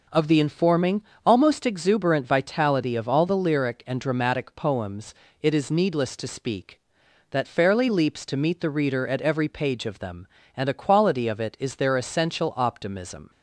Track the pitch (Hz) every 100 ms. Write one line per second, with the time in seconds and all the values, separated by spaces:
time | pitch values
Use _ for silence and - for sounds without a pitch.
0 | _ 156 151 160 151 - 170 170 175 202
1 | _ _ - 240 302 294 254 185 175 214
2 | 175 156 123 135 - - 147 135 123 117
3 | 110 139 175 196 180 147 123 113 - 127
4 | 135 127 123 127 - - 156 131 104 101
5 | - _ _ _ 151 151 131 160 190 160
6 | 127 - 131 - 127 98 - - _ _
7 | _ _ _ 139 131 - 170 220 262 196
8 | 151 - - 135 156 175 165 147 143 127
9 | 123 131 143 156 151 - 147 123 113 98
10 | 95 87 95 _ _ - 135 131 - 202
11 | 208 127 117 107 110 - 135 - 135 131
12 | 123 - 165 - 165 - 123 - 101 98
13 | 90 78 - _